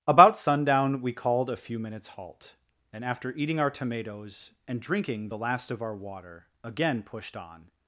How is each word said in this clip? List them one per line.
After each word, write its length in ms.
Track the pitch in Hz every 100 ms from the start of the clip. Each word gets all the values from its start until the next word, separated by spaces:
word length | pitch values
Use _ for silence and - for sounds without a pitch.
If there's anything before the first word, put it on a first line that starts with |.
| -
About 280 | 143 196
sundown 680 | 214 - 143 147 135 135 135
we 100 | 123
called 360 | 120 123 123 127
a 60 |
few 220 | 113 - 117
minutes' 300 | 110 107 -
halt, 480 | - 90 - - _ _ _ _
and 140 | 107
after 280 | 123 123 127
eating 260 | 139 151 160
our 100 | 143
tomatoes 800 | - 123 117 110 104 104 95 - _ -
and 140 | 123
drinking 480 | 131 196 180 110 107
the 100 | 107
last 360 | 117 123 -
of 100 | 117
our 120 | 113
water, 500 | 104 98 95 90 85 _ _
again 400 | 117 104 165 120
pushed 320 | 104 113 -
on. 340 | 113 85 82 85 _